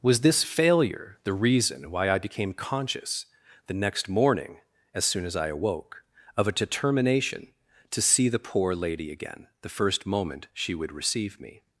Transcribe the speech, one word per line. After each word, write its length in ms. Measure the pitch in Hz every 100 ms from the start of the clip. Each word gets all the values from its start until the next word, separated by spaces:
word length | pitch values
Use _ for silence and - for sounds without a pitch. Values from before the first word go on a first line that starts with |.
Was 180 | 127 120
this 220 | 151 156
failure 720 | - - 165 170 120 - - -
the 80 | 104
reason 580 | 98 117 127 113 64 71
why 180 | 87 95
I 80 | 95
became 380 | 104 - 98
conscious 720 | 92 - 135 135 - - - - _ _ - -
the 80 |
next 340 | 95 101 - -
morning 480 | 98 139 101 - 85 _ _ _
as 100 | 92
soon 200 | - 95
as 100 | 90
I 140 | 85 78
awoke 540 | 76 104 80 - - _ _ -
of 120 | - 104
a 100 | -
determination 920 | 104 - 143 139 127 135 - - - _ _ _ _
to 100 | -
see 260 | - - 123
the 120 | 113
poor 340 | - 104 92
lady 380 | 90 85 82 76
again 340 | 76 - - - _
the 80 | 107
first 380 | - 101 92 98
moment 400 | 101 85 69 -
she 180 | - -
would 180 | 82 80
receive 480 | 76 - 120 104 -
me? 220 | 58 - _ _